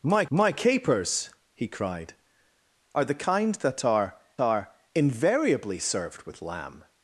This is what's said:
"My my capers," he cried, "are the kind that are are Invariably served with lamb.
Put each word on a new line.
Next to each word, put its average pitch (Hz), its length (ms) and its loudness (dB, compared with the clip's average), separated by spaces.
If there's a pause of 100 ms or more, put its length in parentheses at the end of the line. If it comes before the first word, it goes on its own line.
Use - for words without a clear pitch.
"My 196 280 4
my 196 220 4
capers," 160 760 0 (240)
he 113 140 -6
cried, 90 460 -6 (800)
"are 143 100 2
the 135 100 -2
kind 202 420 0
that - 280 -2
are 107 340 2 (220)
are 110 320 0 (220)
Invariably 143 840 2
served - 460 -6
with - 180 -16
lamb. 82 420 -10 (200)